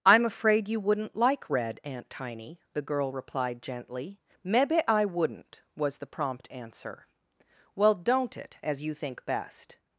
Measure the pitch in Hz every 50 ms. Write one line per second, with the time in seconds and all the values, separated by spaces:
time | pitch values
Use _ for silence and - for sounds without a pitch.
0 | _ 190 208 233 233 226 - - - 220 214 226 208 196 226 220 196 202 208 208
1 | 214 - _ 214 226 262 285 - - - 147 127 117 113 110 - - 147 135 123
2 | - _ - - 135 123 117 113 113 123 170 _ _ _ _ 147 139 139 147 143
3 | 139 135 131 135 127 - - 139 127 123 123 120 - - 127 123 - - 123 127
4 | 135 185 196 _ _ _ _ _ _ 180 208 240 277 247 311 339 - - 220 214
5 | 214 202 170 175 165 139 113 85 - _ - - _ _ _ - 147 143 - -
6 | 143 _ - - 151 135 127 123 - - - 127 120 113 - - - 113 - -
7 | - _ _ _ _ _ _ _ _ _ _ _ _ _ _ 190 202 214 208 180
8 | 170 233 254 262 254 233 - - - - - - - 156 143 135 151 156 151 -
9 | - 139 123 - _ - 131 113 - - - - - - - _ _ _ _